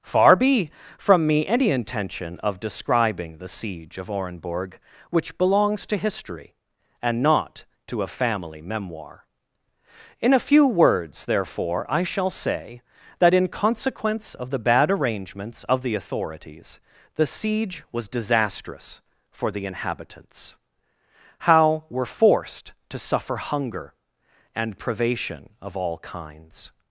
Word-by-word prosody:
Far - - +8
be 250 - +3 0.3
from 180 -6 +5
me 155 0 +3
any 240 +3 +3
intention 105 - -4
of 100 -3 -2
describing 110 - 0
the 90 - -11
siege 90 -5 -9
of 95 -1 -9
Orenburg, 90 -2 -5 0.3
which 170 -2 -1
belongs 205 +3 +2
to 210 - -1
history, 95 - -6 0.5
and 120 0 0
not 155 +3 +2 0.2
to - - -4
a - - -2
family 95 -11 -3
memoir. 85 -5 -8 0.9
In 250 +3 +4
a 265 - +7
few 295 +3 +6
words, 170 - +3
therefore, 85 +1 -2
I 150 +7 +2
shall 185 +1 -1
say 120 -8 -5 0.4
that 175 -1 +7
in 185 0 +5
consequence 220 0 -1
of 125 0 -9
the 135 -1 -2
bad 120 +7 +5
arrangements 110 - -3
of 130 0 +1
the 120 -4 -1
authorities, 80 -4 -8 0.4
the 155 - +3
siege 215 -2 -3
was 120 -2 -5
disastrous 110 -2 -2 0.3
for - - -3
the 100 -1 -6
inhabitants, 95 -2 -8 0.8
how 155 -1 +5
were 130 0 -2
forced - - +2 0.2
to - - -7
suffer - - -2
hunger 140 -5 -5 0.6
and 110 -3 -3
privation 120 -1 -3
of 100 -1 -11
all 90 -3 -3
kinds. 80 -1 -11
120 Hz, 130 wpm, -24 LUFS, -, 0.9 s, Far